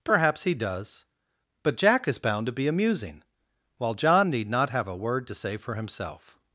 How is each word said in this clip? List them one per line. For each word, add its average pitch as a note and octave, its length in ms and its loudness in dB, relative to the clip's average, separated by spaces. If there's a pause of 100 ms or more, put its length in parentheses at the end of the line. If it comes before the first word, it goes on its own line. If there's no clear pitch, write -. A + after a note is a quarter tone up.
"Perhaps D#3+ 400 2
he F3+ 100 2
does. G#2 520 -4 (580)
But C#3 140 2
Jack A#3 300 4
is C#3 100 0
bound A2 300 -2
to B2 60 -2
be C3+ 140 -2
amusing, D#3 560 -2 (560)
while A2+ 160 -2
John F3 360 4
need A2+ 180 -2
not B2+ 220 0
have A2+ 180 -2
a F#2 80 -6
word A#2+ 300 -4
to A2 80 -10
say G#2 220 -6
for A2 180 -8
himself." G2+ 640 -10 (160)